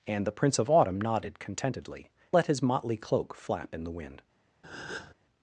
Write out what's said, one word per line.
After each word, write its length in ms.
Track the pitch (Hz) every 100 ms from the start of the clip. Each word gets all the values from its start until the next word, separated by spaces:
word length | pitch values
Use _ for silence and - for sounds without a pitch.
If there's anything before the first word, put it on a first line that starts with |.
| -
And 180 | 104
the 60 | 101
Prince 260 | - 143 131
of 120 | 117
Autumn 300 | 165 98 95
nodded 380 | 113 110 85 -
contentedly 720 | - 98 135 127 - 69 - _ _
let 160 | 175 160
his 160 | 135
motley 340 | 135 131 117 113
cloak 380 | - 123 -
flap 400 | - - 95 -
in 100 | 82
the 60 | 82
wind. 320 | 85 73 67 _ _ _ _ - - - - - - _ _